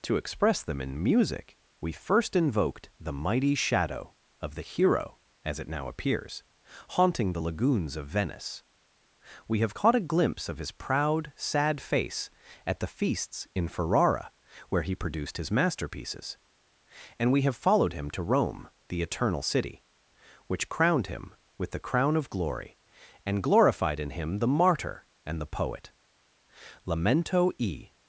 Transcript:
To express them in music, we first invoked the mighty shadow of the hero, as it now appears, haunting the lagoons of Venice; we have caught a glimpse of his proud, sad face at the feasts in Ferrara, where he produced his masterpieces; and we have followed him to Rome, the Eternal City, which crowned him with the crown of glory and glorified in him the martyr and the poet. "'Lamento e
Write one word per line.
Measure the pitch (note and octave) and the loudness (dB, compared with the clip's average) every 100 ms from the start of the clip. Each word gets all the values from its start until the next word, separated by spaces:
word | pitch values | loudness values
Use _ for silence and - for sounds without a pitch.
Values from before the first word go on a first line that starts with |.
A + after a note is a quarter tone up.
To | - F#2+ | 2 0
express | - - G#3+ G3+ | 0 0 2 2
them | - C#2 | -2 -4
in | C2 C#2 | -4 -2
music, | G2 A3+ E3+ - - _ _ _ | 2 4 2 -2 -10 _ _ _
we | E2 | -6
first | - - G#3 A3+ | -6 0 0 2
invoked | F3+ D#3+ G#2+ D#2+ - - _ | 2 2 2 0 -2 -18 _
the | D#2 | -8
mighty | C#2+ D#2+ B2 C#3 | -4 0 2 2
shadow | C#3 - G#2+ E2 - - _ _ _ | 0 0 0 0 -4 -10 _ _ _
of | D#2 | -8
the | D2+ | -8
hero, | - - F3+ E2 - - _ _ | -8 2 4 4 -2 -12 _ _
as | D#2 D2 | -6 -6
it | D2 | -6
now | D#2 C2 | -6 -6
appears, | - C#3 B2 - - _ _ - - - | -4 0 0 -4 -16 _ _ -20 -20 -6
haunting | - F#3 F3 G2 | 2 2 4 0
the | F2 | 0
lagoons | E2 D#2+ B2+ A#2 D#2 D2+ | -2 0 2 2 0 -4
of | C#2+ | -2
Venice; | F#2+ F#2 - - - _ _ _ _ _ _ - - - | -2 -2 -6 -12 -14 _ _ _ _ _ _ -20 -20 -2
we | A2 | 0
have | G#2+ | 0
caught | - A3 | 4 4
a | A#3+ E3 | 4 2
glimpse | E3 B2+ - - | 2 2 0 -6
of | D2+ | -6
his | D#2 | -6
proud, | - - C3+ D3+ D#3+ D3+ - | -8 -2 0 2 0 -4 -10
sad | - D3 D3+ D3 | -4 0 0 -2
face | - C#3+ B1 - - _ - - - | -2 -2 0 -6 -10 _ -20 -10 -6
at | F#2 | -2
the | - | -4
feasts | - G3+ G#2 - - - | -2 -2 0 -6 -12 -6
in | F#2+ E2+ | -4 -2
Ferrara, | - E2 A2+ E3 C#2 - _ _ - - | -2 2 4 4 2 -6 _ _ -20 -2
where | F#2+ | 0
he | D#2 F#2 | 0 -2
produced | D#2+ D#2 D2 - | -2 -4 -6 -6
his | D#2+ | -2
masterpieces; | A2 F3 - D2 - - G1+ - - _ _ _ _ _ - - - | 0 0 -2 -8 -8 -10 -12 -14 -16 _ _ _ _ _ -20 -20 0
and | A#2+ | 2
we | C#3 | 4
have | C3+ | 2
followed | A#2+ F#3 G#3 F#2+ | 2 4 4 4
him | D#2 D2 | 0 -6
to | - F2 | -4 0
Rome, | C3+ F#2+ G1+ G1+ _ _ | 2 2 -4 -14 _ _
the | F2 | -2
Eternal | E2 - A#2+ D#2 | -2 0 0 0
City, | - C3+ - - _ _ _ _ - - _ | 0 -2 -2 -12 _ _ _ _ -20 -20 _
which | F#2 - | -4 -4
crowned | - E3 D#3 F#2 | 2 4 4 0
him | A#1 - - _ - | -8 -10 -18 _ -6
with | F#2 | -4
the | D#2+ | -4
crown | - B2 C#3 D#3+ | -2 2 2 2
of | C#3+ | 0
glory | F#2+ D#2+ A#1+ - _ _ - - - | -2 -2 -2 -8 _ _ -20 -20 -10
and | G2+ G2+ | -2 0
glorified | C3 G#3 E3+ - D#2+ D2 | 4 6 6 4 -2 0
in | D2 | -4
him | C#2 D#2 G2+ | -4 -2 0
the | A#2 | 0
martyr | D3 F#3 E3 - G1+ _ _ | 4 4 2 -4 -10 _ _
and | - D#2+ | -6 -6
the | D2+ | -4
poet. | - D2 A1 - _ _ _ _ _ _ - - - | -2 -2 -4 -14 _ _ _ _ _ _ -20 -20 -12
"'Lamento | - E2 F2+ D3 E3+ F3+ F3+ - | -4 0 4 2 2 2 2 2
e | A2 C2 A2 _ | -2 -2 -12 _